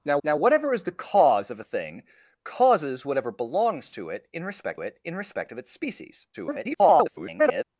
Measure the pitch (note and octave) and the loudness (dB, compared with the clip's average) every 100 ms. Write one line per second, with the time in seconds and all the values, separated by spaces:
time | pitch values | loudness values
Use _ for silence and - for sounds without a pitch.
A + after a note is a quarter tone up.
0 | C#3+ C#3+ D3+ D3+ G#3+ D4+ C#4+ B3 - - | 0 0 0 2 4 2 2 -4 -4 -10
1 | - G3+ D3+ G#2 G2+ A2 G#2+ G#2+ D#2+ E2 | 0 6 6 4 0 -10 -6 -6 -6 -12
2 | _ _ _ _ - - B3+ G#3 D3 B2+ | _ _ _ _ -16 2 4 4 0 -6
3 | C#3 C3+ A#2+ G2+ A#2 E3+ A#3 D#3 - - | -2 -2 -4 -6 -4 0 0 -2 -10 -12
4 | E2 G2 _ E3 F#3 G3 F#2 - F2+ _ | -8 -10 _ -10 -10 -8 -8 -8 -10 _
5 | E3+ F3+ G3+ - - A2+ - - D4 - | -10 -10 -8 -8 -8 -12 -12 -8 -8 -10
6 | - - - - F2+ D4 - D4+ F#3+ E3+ | -16 -20 -18 -10 -8 -8 -8 2 6 6
7 | - - - - D4+ - - | 4 -4 -14 2 2 2 -8